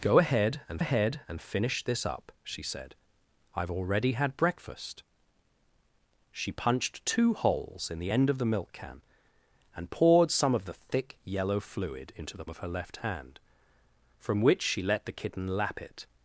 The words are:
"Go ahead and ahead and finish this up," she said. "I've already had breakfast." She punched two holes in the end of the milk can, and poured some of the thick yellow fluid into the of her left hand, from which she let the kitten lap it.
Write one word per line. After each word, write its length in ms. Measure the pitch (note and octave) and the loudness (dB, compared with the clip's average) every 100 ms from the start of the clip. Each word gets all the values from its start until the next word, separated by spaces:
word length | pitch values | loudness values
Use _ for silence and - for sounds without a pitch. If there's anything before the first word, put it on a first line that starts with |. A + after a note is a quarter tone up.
"Go 160 | G#2 C3 | 8 6
ahead 440 | E3+ B2 G#2+ B2+ - | 6 4 2 0 -8
and 140 | G2 | -4
ahead 440 | D#3+ A#2+ G#2+ - - | 0 2 2 0 -8
and 140 | E2 | -10
finish 420 | - G2 A#2+ - | -4 -2 0 -2
this 220 | - A#2+ | -2 -2
up," 280 | - C2 - _ | -4 -6 -12 _
she 180 | - - | -14 -10
said. 320 | - C#2+ C2 - _ _ _ _ _ | -8 -8 -12 -18 _ _ _ _ _
"I've 160 | F2 F2 | -6 -4
already 420 | F2 F#2 G2+ B2+ | -2 0 2 2
had 240 | A#2+ C#3 - | 2 -2 2
breakfast." 680 | E3+ - - - - - _ _ _ _ _ _ _ _ _ _ _ _ _ | 0 0 -12 -12 -12 -14 _ _ _ _ _ _ _ _ _ _ _ _ _
She 220 | - - | -8 -6
punched 520 | - A#2+ B2 - - - | 0 2 2 -2 -4 -2
two 260 | - A#3 | 2 2
holes 580 | - G#2+ D2+ - - - | 4 2 2 -4 -10 -8
in 80 | E2 | -4
the 140 | F2+ | 0
end 180 | A#2 C3+ | 4 4
of 100 | C3 | 2
the 60 | |
milk 280 | A#2 G#2+ - | 0 0 -2
can, 280 | - C#2 C2 _ _ _ _ _ _ _ - | -12 -14 -14 _ _ _ _ _ _ _ -12
and 120 | F2 | -10
poured 440 | - E3 E3+ E3+ | 4 6 8 6
some 220 | - C#3 | 2 2
of 100 | A#2+ | 2
the 80 | G2 | -2
thick 440 | - - C3 C3 - | -14 -2 -4 -2 -14
yellow 380 | - F#2+ F#2+ G2+ | -4 -2 0 0
fluid 520 | - - F2+ C2 C2 - | -2 -6 -6 -6 -12 -12
into 200 | - F2+ | -12 -10
the 80 | D#2+ | -12
of 80 | D#2+ | -8
her 100 | F2+ | -6
left 300 | F2+ F2 - | -6 -8 -8
hand, 420 | A2+ E2+ B1+ - _ _ _ _ _ _ _ _ | -6 -6 -10 -20 _ _ _ _ _ _ _ _
from 240 | - G#2 | -2 4
which 220 | A#2+ F3+ | 4 4
she 180 | - - | 0 -2
let 240 | F#2 G#2+ - | 0 0 -2
the 60 | |
kitten 440 | - - - F#2 F#2+ | -8 -8 -4 -2 -2
lap 240 | G#2 - | -2 -4
it. 280 | - - - _ | -12 -14 -20 _